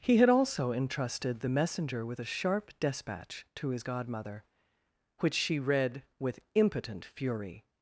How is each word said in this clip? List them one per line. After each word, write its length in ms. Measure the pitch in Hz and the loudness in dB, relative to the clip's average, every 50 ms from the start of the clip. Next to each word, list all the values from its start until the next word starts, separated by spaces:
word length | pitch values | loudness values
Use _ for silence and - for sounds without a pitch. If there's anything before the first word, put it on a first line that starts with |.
| - | 4
He 140 | - 247 | 6 6
had 120 | 220 247 247 | 8 8 8
also 440 | 247 254 269 254 - - 135 123 117 | 8 6 4 2 0 -2 0 0 0
entrusted 680 | 123 135 131 - - 131 120 - - - 127 123 113 | 0 -2 -2 -2 -2 -2 -4 -4 -4 -4 -4 -2 -2
the 80 | 127 | -2
messenger 580 | 127 127 139 160 170 - - 165 135 131 117 113 | 0 2 2 0 0 -2 -4 -4 -4 -4 -6 -4
with 160 | 117 123 - | -6 -6 -8
a 40 | 117 | -8
sharp 460 | - - - - 180 190 208 - - - _ | -8 -6 -2 0 0 0 0 -4 -8 -6 _
despatch 680 | - 143 135 - - 113 101 87 85 _ - - - _ _ | -2 -2 -2 -4 -8 -8 -10 -10 -10 _ -14 -16 -16 _ _
to 140 | - - 139 | -6 -4 -4
his 140 | 127 120 | -4 -4
Godmother, 640 | - 127 123 123 120 120 120 110 107 104 101 104 - _ _ _ _ _ _ _ _ _ _ _ _ _ _ _ | -4 -6 -6 -6 -6 -6 -6 -6 -6 -8 -10 -12 -14 _ _ _ _ _ _ _ _ _ _ _ _ _ _ _
which 120 | - 160 - | 0 0 0
she 240 | - - - 160 | 0 -2 0 -2
read 460 | 147 131 135 143 139 131 127 120 - - _ _ _ | 0 2 2 2 2 2 0 -2 -6 -16 _ _ _
with 200 | 135 131 120 - _ _ _ | -4 -4 -4 -4 _ _ _
impotent 500 | 214 214 202 - 131 - 117 104 90 - | 4 4 4 2 -2 -6 -6 -10 -10 -12
fury. 600 | - _ - 135 127 120 107 104 92 90 110 _ _ _ _ | -16 _ -4 -2 -2 -2 -2 -6 -8 -12 -14 _ _ _ _